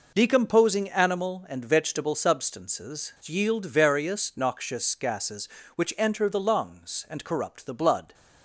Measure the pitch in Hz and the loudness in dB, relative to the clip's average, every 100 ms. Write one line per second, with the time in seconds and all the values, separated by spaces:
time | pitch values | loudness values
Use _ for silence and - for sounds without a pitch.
0 | _ 196 240 254 220 220 226 196 196 190 | _ 2 4 4 6 6 6 2 -2 0
1 | 185 180 185 185 185 131 117 156 156 - | 0 0 -4 -6 -8 -10 2 2 2 -4
2 | 147 151 175 147 - 101 90 - 104 147 | -4 0 0 0 -2 -10 -10 -10 -10 -12
3 | - - - 170 208 226 185 127 151 143 | -12 -14 -6 -2 0 -2 0 4 4 4
4 | 156 208 - - 127 - - 120 - - | -2 -6 -8 -2 -2 -2 -8 -6 -6 -4
5 | 127 104 - 104 - - - - 170 - | -4 -4 -6 -8 -14 -16 -12 -4 -4 0
6 | 220 214 208 202 196 208 95 87 - - | -2 0 0 0 0 0 -2 -12 -12 -12
7 | - 151 - 160 95 - - 120 160 107 | -10 -12 -4 -4 -4 -8 -12 2 2 2
8 | 80 - _ _ | -4 -20 _ _